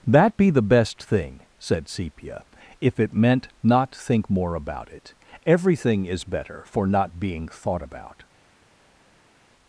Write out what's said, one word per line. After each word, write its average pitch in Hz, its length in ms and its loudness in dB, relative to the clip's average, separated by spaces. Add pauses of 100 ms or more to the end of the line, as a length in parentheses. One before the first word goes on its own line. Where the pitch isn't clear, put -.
"That 160 300 4
be 196 140 4
the 139 120 4
best 110 400 2
thing," 69 400 -4 (180)
said 82 280 -4
Sepia, - 560 -12 (360)
"if 127 200 -2
it 110 140 0
meant 123 360 2 (120)
not 123 340 2
think - 340 -2
more 90 260 -2
about 71 360 -10
it. - 220 -20 (320)
Everything 160 600 2
is 90 180 -6
better 82 420 -10
for 101 220 -2
not 95 320 -2
being 85 280 -6
thought 90 340 -6
about. - 420 -18 (1500)